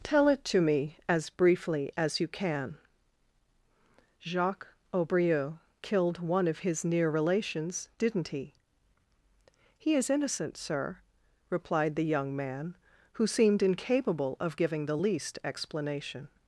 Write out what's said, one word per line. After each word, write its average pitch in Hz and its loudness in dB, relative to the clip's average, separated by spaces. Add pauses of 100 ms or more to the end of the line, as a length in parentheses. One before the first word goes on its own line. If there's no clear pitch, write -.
"Tell 285 6
it 285 2
to 190 4
me 151 2 (100)
as 165 0
briefly 175 2
as 160 -2
you 165 0
can. 147 -4 (1400)
Jacques 180 -2 (260)
Aubrieux 165 2 (220)
killed 175 0
one 175 0
of 160 -2
his 170 -2
near 170 2
relations, 165 -2
didn't 220 -2
he?" 147 -8 (1200)
"He 311 0
is 262 0
innocent, 269 -2
sir," 143 -4 (520)
replied 160 0
the 160 0
young 139 -2
man, 139 -6 (380)
who 220 0
seemed 208 4
incapable 185 0
of 165 -4
giving 156 0
the 151 -2
least 170 -2
explanation. 147 -6 (180)